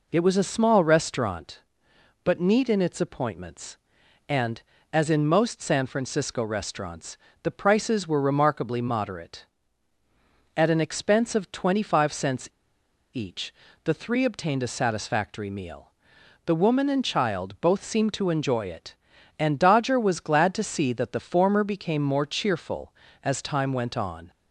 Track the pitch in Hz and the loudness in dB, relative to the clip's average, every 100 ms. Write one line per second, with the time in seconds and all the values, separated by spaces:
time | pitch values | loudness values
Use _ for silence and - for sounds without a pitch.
0 | _ 156 175 190 180 - 226 214 160 160 | _ 2 2 2 0 2 4 6 6 4
1 | - - 110 85 71 - _ _ _ _ | 4 -2 -2 -4 -12 -20 _ _ _ _
2 | _ _ - 170 175 233 247 202 175 - | _ _ -2 2 4 4 2 2 0 -2
3 | 170 - 120 85 90 - - - _ _ | -6 -2 -6 -6 -14 -14 -18 -20 _ _
4 | _ _ - 139 117 113 _ _ _ 160 | _ _ -4 -2 -2 -6 _ _ _ 0
5 | 151 151 147 175 233 - - 143 131 143 | 2 2 4 2 2 -6 -2 0 0 -6
6 | 127 151 131 - 107 107 - - 92 82 | -4 -4 -4 -4 -4 -4 -6 -10 -10 -10
7 | - - _ _ 165 - 202 214 - 220 | -16 -20 _ _ -8 0 2 2 2 -2
8 | 170 147 139 143 151 143 117 120 120 117 | 0 0 2 4 2 2 -4 -4 -2 -4
9 | 101 87 82 - _ _ _ _ _ _ | -4 -8 -14 -20 _ _ _ _ _ _
10 | _ _ _ _ _ - 160 160 156 - | _ _ _ _ _ 0 2 2 0 -4
11 | - 214 233 220 175 - 185 202 208 160 | 2 2 2 -2 -4 -4 0 0 2 2
12 | 151 - 147 131 - _ _ _ _ _ | 2 0 -4 -4 -8 _ _ _ _ _
13 | _ 127 95 - - _ - _ - 156 | _ -10 -8 -10 -14 _ -20 _ -4 -4
14 | - 240 262 202 165 135 123 - 120 107 | -2 0 0 -2 -4 -2 -4 -2 -2 -2
15 | - 113 101 - 101 98 87 71 - _ | -2 -4 -4 -8 -8 -8 -10 -14 -20 _
16 | _ _ - _ - 165 202 254 277 269 | _ _ -20 _ -2 2 2 2 2 0
17 | - 165 120 95 95 104 165 196 - 220 | 0 0 0 -2 -6 -2 0 0 0 0
18 | 214 - 185 160 139 120 98 80 - _ | 0 -2 -2 0 0 -2 -4 -10 -18 _
19 | _ _ _ - 151 143 180 220 233 262 | _ _ _ -4 -2 4 6 6 4 2
20 | 208 165 - 151 185 185 208 - 135 120 | 2 -2 2 4 4 0 -6 -2 -2 0
21 | 123 113 - 175 190 202 208 202 - 151 | -4 -4 -2 2 2 2 0 -4 -4 -2
22 | 143 139 147 - 214 165 - 80 67 _ | 0 0 -2 -4 -2 -2 -4 -8 -8 _
23 | - _ 139 135 - 143 135 127 120 123 | -20 _ -4 -4 -4 -2 -2 -2 -4 -4
24 | 98 82 87 _ _ | -6 -8 -16 _ _